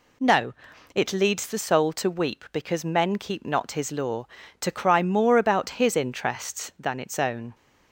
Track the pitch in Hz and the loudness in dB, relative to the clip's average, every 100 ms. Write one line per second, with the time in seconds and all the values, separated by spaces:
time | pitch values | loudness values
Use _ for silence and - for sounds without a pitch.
0 | _ _ 262 170 120 - - - - 196 | _ _ 4 4 2 -12 -20 -20 -6 -2
1 | - 190 196 202 - 220 - 160 156 - | 0 2 2 0 -4 -6 2 4 4 0
2 | 190 170 156 - - 156 - 170 160 170 | -2 0 -4 -4 -8 -8 -4 -4 0 0
3 | 175 202 - 190 - 143 - - 139 147 | 2 -2 -4 -8 -2 -2 -2 -6 -6 -4
4 | 131 113 120 - - _ - - 190 175 | -4 -4 -8 -20 -20 _ -6 0 4 4
5 | 180 202 226 240 220 196 - - 247 160 | 4 2 4 4 4 0 -2 0 0 2
6 | 127 123 127 123 - - - - 143 127 | -2 -4 -4 -4 -10 -10 -14 -8 -6 -6
7 | - - 135 117 117 - _ _ _ | -8 -2 -2 -2 -10 -14 _ _ _